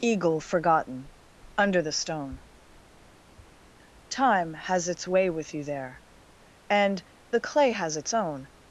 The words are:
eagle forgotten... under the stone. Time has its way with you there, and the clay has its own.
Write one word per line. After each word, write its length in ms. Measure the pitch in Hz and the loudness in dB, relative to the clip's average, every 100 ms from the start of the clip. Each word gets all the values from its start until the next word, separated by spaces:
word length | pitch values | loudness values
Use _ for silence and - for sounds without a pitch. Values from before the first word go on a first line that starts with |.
eagle 360 | 233 214 175 160 | 2 2 2 0
forgotten... 680 | - 180 165 160 - 127 139 - - - - | 0 0 4 2 2 -10 -12 -20 -20 -20 -8
under 280 | - 202 180 | 0 2 2
the 80 | 156 | 0
stone. 500 | - - 156 139 131 - - - - - - - - - - - - - - - - - | -4 -4 -6 -8 -12 -16 -20 -20 -20 -20 -20 -20 -20 -20 -20 -20 -20 -20 -20 -20 -20 -12
Time 420 | - 262 196 165 | 0 4 4 0
has 340 | 156 185 185 175 | -8 -2 -2 0
its 180 | 170 180 | -6 0
way 220 | 185 190 | 2 2
with 240 | 160 151 | -2 -6
you 100 | 151 | -8
there, 360 | 143 143 131 123 - - - - - - - | -6 -8 -8 -14 -20 -20 -20 -20 -20 -20 0
and 360 | 202 202 190 - - - | 2 4 0 -8 -20 -2
the 100 | 233 | -2
clay 320 | - 302 277 | 0 4 4
has 240 | 214 165 | 2 -4
its 160 | 156 - | -4 -2
own. 380 | 226 180 139 135 - - | -2 -2 -6 -12 -20 -20